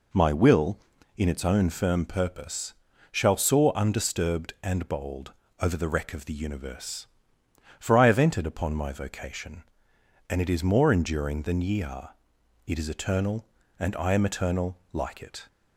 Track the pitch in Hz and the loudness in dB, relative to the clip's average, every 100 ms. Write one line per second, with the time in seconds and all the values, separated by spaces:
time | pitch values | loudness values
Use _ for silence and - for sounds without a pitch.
0 | _ 101 80 76 127 98 78 104 _ _ | _ 2 2 6 6 6 4 -6 _ _
1 | _ - 92 82 87 104 90 - 95 87 | _ -2 0 0 2 2 2 0 0 0
2 | 80 95 90 - - - - _ _ _ | -2 -4 -4 -6 -12 -12 -12 _ _ _
3 | _ - 104 95 - 135 151 - 107 104 | _ 2 2 4 2 4 4 2 0 0
4 | - - 85 85 82 - 95 90 82 73 | -4 -2 0 -2 -6 -10 -4 -4 -4 -6
5 | 69 67 65 _ _ _ 92 82 82 80 | -6 -10 -14 _ _ _ -4 -2 -2 -2
6 | - 85 - 73 76 69 67 62 - - | -4 -14 -10 -8 -8 -8 -12 -12 -14 -14
7 | - _ _ _ _ _ _ - - 117 | -16 _ _ _ _ _ _ -16 4 8
8 | 123 107 160 107 80 - 80 76 73 67 | 8 6 2 2 -6 -4 -4 -4 -6 -8
9 | 67 - 69 - - 78 - _ _ _ | -12 -12 -14 -12 -14 -18 -20 _ _ _
10 | _ _ - 90 90 85 92 107 156 95 | _ _ -4 -2 0 0 2 4 4 4
11 | 76 78 73 76 80 90 90 104 71 65 | 2 -2 -2 -4 -2 -2 -2 -4 -4 -10
12 | 69 _ _ _ _ _ - 80 78 78 | -16 _ _ _ _ _ -8 -6 -6 -6
13 | - 95 98 110 - _ _ _ 87 101 | -2 -2 -2 -6 -10 _ _ _ -6 -2
14 | 87 101 98 - 90 90 90 90 _ 78 | 0 2 0 -2 -2 -2 -4 -8 _ -8
15 | 65 - - - - _ _ | -8 -10 -18 -18 -20 _ _